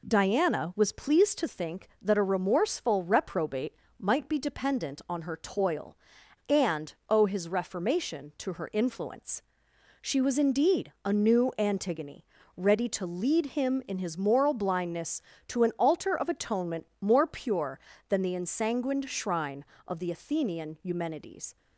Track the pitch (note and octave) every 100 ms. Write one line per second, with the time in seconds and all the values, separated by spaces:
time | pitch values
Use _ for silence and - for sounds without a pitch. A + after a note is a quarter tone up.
0 | - G#3+ G3 A#3 F4 D#3+ E3 F#3+ G#3 -
1 | - D#4 G#4 - D#4+ - E3+ F3+ - _
2 | F#3+ G#3 F#3+ F#3+ F#3 C4 G#4+ - - G3+
3 | F3 A#3+ - F#3 D#3 C3 D3 _ _ _
4 | F#3 C4+ - D4+ C#4+ - C4+ C4 D3+ C#3+
5 | - F3 D#3+ D#3+ - - F#3+ D3+ - -
6 | _ - - _ - D4 A#3 D#3 D#3 -
7 | - G#3+ G#3+ G3 E3 F3+ - F3+ F#3 E4+
8 | - D3 D3 - - E3+ E3 G#3 B3 -
9 | D3 - - - _ _ _ _ _ _
10 | - C4+ C4 B3+ C#4+ B3+ E4 E4 - _
11 | G3+ G#3 G#3 A#3 B3+ - G#3 G3 - D#3+
12 | C#3+ C#3 _ _ _ - F#3+ G#3 A#3+ -
13 | F3 F3 A#3+ D#4+ C#4+ D4+ C4 C4 - F#3+
14 | F3+ D#3+ G3+ B3 C#4+ B3+ G3+ F3+ F3 E3+
15 | E3 - - - - B3 A3+ - B3+ E4+
16 | F#4+ F4+ - - - G3 F3 E3 - _
17 | G3+ B3 D4+ - - F#3 C#3+ C3+ - -
18 | _ F#3+ F#3 F3+ F3+ - A3 B3 B3+ C#4
19 | C4+ - G#3+ E3+ D3 C#3 - - - E3+
20 | F3 E3+ - D#4 B3 E3 D#3 D#3 F#3 F3
21 | E3 D3+ - F#2+ - _ _